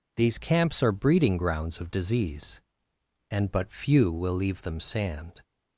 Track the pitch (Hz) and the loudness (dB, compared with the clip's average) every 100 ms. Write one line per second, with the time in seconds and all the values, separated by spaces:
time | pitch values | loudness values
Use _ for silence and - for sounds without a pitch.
0 | _ - 117 - - 165 165 - 120 98 | _ 0 0 0 0 2 2 2 0 2
1 | 135 175 131 90 87 78 80 - 85 98 | 2 4 4 2 0 -2 -4 -6 -6 -4
2 | 90 120 90 73 - - _ _ _ _ | 0 0 -2 -6 -14 -16 _ _ _ _
3 | _ _ _ 101 101 95 95 - - 143 | _ _ _ -2 0 -2 -4 -8 2 4
4 | 98 82 90 92 98 92 90 82 - 110 | 4 0 -2 0 -2 -4 -6 -4 -4 -2
5 | 98 76 82 - _ _ _ | -4 -6 -12 -18 _ _ _